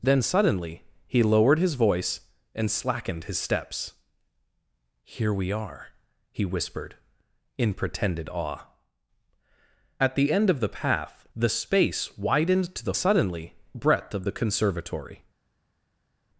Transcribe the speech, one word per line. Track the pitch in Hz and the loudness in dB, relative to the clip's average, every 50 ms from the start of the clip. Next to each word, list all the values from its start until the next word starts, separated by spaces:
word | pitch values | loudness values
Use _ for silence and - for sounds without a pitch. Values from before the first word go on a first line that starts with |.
Then | - 131 139 135 | 4 4 4 4
suddenly | 120 - - 190 214 165 110 90 87 82 82 - - - _ _ _ | 2 2 2 2 4 4 2 0 -2 -6 -8 -12 -16 -20 _ _ _
he | _ - 123 110 | _ 2 4 4
lowered | 107 107 110 110 127 151 160 | 6 6 6 6 6 6 4
his | 180 180 147 | 2 -2 2
voice | 123 117 104 90 90 90 - - - _ _ _ _ _ _ _ | 2 2 2 2 2 -2 -4 -6 -8 _ _ _ _ _ _ _
and | 113 110 104 | -4 -2 -2
slackened | - - - 127 120 120 - - 87 82 82 | -2 -2 -2 -4 -4 -2 -4 -4 -6 -6 -6
his | - 92 - | -6 -6 -6
steps. | - - 110 85 76 - - - - - _ _ _ _ _ _ _ _ _ _ _ _ _ _ _ _ _ _ _ _ _ _ _ | -2 -2 -2 -2 -2 -6 -10 -10 -10 -10 _ _ _ _ _ _ _ _ _ _ _ _ _ _ _ _ _ _ _ _ _ _ _
"Here | - - - 113 107 104 | -20 -6 -4 -2 -2 0
we | 98 95 90 | -2 -2 -2
are!" | 101 110 110 85 71 - - - _ _ _ _ _ _ _ _ | -4 -4 -6 -8 -10 -14 -16 -20 _ _ _ _ _ _ _ _
he | _ - 104 | _ -2 -2
whispered, | 90 92 85 - - - - 76 - - _ _ _ _ _ _ _ _ _ _ _ _ | -2 0 -4 -4 -4 -8 -10 -10 -10 -16 _ _ _ _ _ _ _ _ _ _ _ _
in | - 123 110 98 | 0 0 0 0
pretended | - - 90 - - 113 98 85 82 78 - | 0 -4 -4 -2 -2 -2 0 0 -2 -6 -6
awe. | 85 87 82 76 71 - - _ _ _ _ _ _ _ _ _ _ _ _ _ _ _ _ _ _ _ _ _ _ _ _ _ _ _ | -4 -4 -2 -2 -4 -6 -10 _ _ _ _ _ _ _ _ _ _ _ _ _ _ _ _ _ _ _ _ _ _ _ _ _ _ _
At | 135 127 - | 0 0 2
the | 131 139 139 | 2 2 2
end | 160 202 220 196 | 4 2 4 2
of | 160 127 | 2 2
the | 113 98 | 0 -2
path | - - - 143 110 78 76 - - _ _ _ _ | -2 -4 -2 -2 -2 -2 -4 -10 -14 _ _ _ _
the | 113 113 113 | -2 0 0
space | - - - - 190 196 170 90 80 - - - - | 0 -2 -4 0 2 2 2 2 0 -4 -8 -8 -8
widened | - 98 101 123 147 160 170 185 190 185 175 - | -4 0 0 2 2 2 2 2 0 0 -2 -8
to | - - | -6 -4
the | 98 | -4
suddenly | 90 - - 185 208 185 113 92 87 82 80 82 - - - _ | -4 0 2 2 4 4 2 2 -2 -6 -8 -12 -16 -20 -20 _
breadth | - 117 - 151 139 98 - - - | -14 -2 2 2 2 2 0 -6 -6
of | 98 92 | -2 -2
the | 98 | -2
conservatory. | - - - 110 95 - 107 101 85 87 82 - 82 78 69 - - - _ _ _ _ _ _ _ _ _ _ _ _ _ _ _ _ _ _ _ _ _ _ _ | -2 0 -2 -2 0 2 0 0 0 -2 -6 -6 -8 -8 -8 -10 -16 -18 _ _ _ _ _ _ _ _ _ _ _ _ _ _ _ _ _ _ _ _ _ _ _